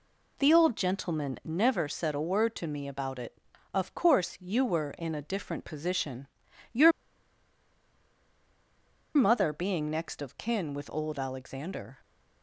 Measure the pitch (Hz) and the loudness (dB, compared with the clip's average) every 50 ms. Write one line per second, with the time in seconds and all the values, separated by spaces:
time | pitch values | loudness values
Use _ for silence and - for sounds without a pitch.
0 | _ _ _ _ _ _ _ _ 277 285 320 339 330 311 220 - - 180 196 - | _ _ _ _ _ _ _ _ 4 6 8 8 6 6 2 2 0 0 0 0
1 | - - 165 151 147 135 127 - _ 160 160 175 214 262 233 202 156 143 - - | -2 -2 -2 -2 -2 -2 -4 -6 _ -4 0 2 2 2 2 2 -2 -4 -4 -2
2 | - 156 143 143 156 170 185 208 226 233 226 - 185 156 147 147 143 139 135 - | -2 -2 0 0 -2 0 2 2 2 0 0 -4 -4 -4 -4 -4 -6 -6 -4 -4
3 | 135 135 135 127 120 - _ _ _ _ _ - _ _ - 196 185 - _ - | -4 -4 -4 -6 -8 -10 _ _ _ _ _ -20 _ _ -2 -2 -2 -2 _ 2
4 | - 349 285 196 170 - - - 185 180 196 247 269 233 180 160 151 147 - - | 4 4 4 4 2 -2 -10 -14 -8 -2 0 0 2 2 2 0 0 -2 -6 -4
5 | 165 165 160 147 143 _ 190 196 - - 175 - - - 160 143 151 175 185 - | -4 -4 -4 -4 -4 _ -6 -6 -4 -6 -6 -6 -6 -8 -10 -4 -2 -2 -2 -2
6 | - 151 123 123 139 _ _ _ _ _ _ - - _ _ 226 302 330 - _ | -4 -4 -6 -8 -12 _ _ _ _ _ _ -20 -20 _ _ 6 6 6 6 _
7 | _ _ _ _ _ _ _ _ _ _ _ _ _ _ _ _ _ _ _ _ | _ _ _ _ _ _ _ _ _ _ _ _ _ _ _ _ _ _ _ _
8 | _ _ _ _ _ _ _ _ _ _ _ _ _ _ _ _ _ _ _ _ | _ _ _ _ _ _ _ _ _ _ _ _ _ _ _ _ _ _ _ _
9 | _ _ _ 294 233 196 240 - 190 151 147 - 175 202 196 160 151 151 156 156 | _ _ _ 2 4 4 4 4 2 0 0 -2 -2 -2 0 0 0 -2 -2 -4
10 | 165 - - - 147 131 - - - 220 240 214 170 147 143 143 143 - - 156 | -4 -6 -8 -8 -8 -10 -10 -8 -2 -2 0 0 0 -2 -4 -6 -6 -4 -4 -4
11 | 156 156 147 143 135 131 131 131 131 - - 135 143 185 190 135 101 110 135 - | -2 -2 -2 -2 -4 -4 -4 -8 -8 -8 -8 -8 -6 -6 -6 -8 -10 -10 -14 -18
12 | _ _ _ _ _ _ _ _ | _ _ _ _ _ _ _ _